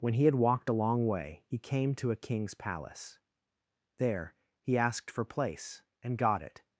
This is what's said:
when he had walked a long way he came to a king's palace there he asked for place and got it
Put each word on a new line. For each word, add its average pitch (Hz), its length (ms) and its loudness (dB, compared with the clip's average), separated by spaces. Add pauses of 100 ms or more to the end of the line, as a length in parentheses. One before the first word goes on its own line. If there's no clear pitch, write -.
when 117 140 0
he 135 100 4
had 151 80 8
walked 123 380 2
a - 20 2
long 113 360 2
way 82 400 -4
he 120 100 -4
came 135 380 -2
to 127 160 -2
a 110 40 0
king's 107 380 -4
palace - 640 -10 (800)
there 101 380 -2 (240)
he 127 160 0
asked 120 340 0
for 117 140 -4
place - 600 -6 (200)
and 123 140 -4
got 107 240 2
it - 200 -16 (180)